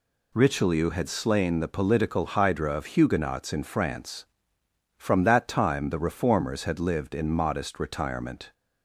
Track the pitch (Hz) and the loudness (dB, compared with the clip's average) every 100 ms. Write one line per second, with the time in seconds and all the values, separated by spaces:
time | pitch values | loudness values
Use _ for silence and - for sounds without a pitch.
0 | _ _ _ 113 135 - 98 80 82 80 | _ _ _ 2 2 4 2 2 2 0
1 | 73 - 113 104 90 82 80 - 98 113 | -4 -4 0 2 2 0 -2 -2 2 2
2 | 107 98 82 - 98 78 76 73 - - | 2 -2 -2 2 2 2 -2 -4 -2 2
3 | 151 80 71 67 - 78 76 117 85 62 | 4 4 -2 -6 -6 -6 -4 -2 -2 -4
4 | - - - _ _ _ _ _ _ _ | -12 -16 -18 _ _ _ _ _ _ _
5 | - 98 92 120 - - 98 71 71 80 | 0 2 4 4 2 -2 0 0 -4 -2
6 | 82 - 127 101 65 69 - 78 87 80 | -4 0 2 2 0 -4 -6 -2 0 -2
7 | 67 71 78 82 80 71 67 - 76 - | -4 -4 -2 0 0 -2 -6 -8 -8 -4
8 | 71 62 62 62 - _ _ _ | -4 -4 -8 -12 -16 _ _ _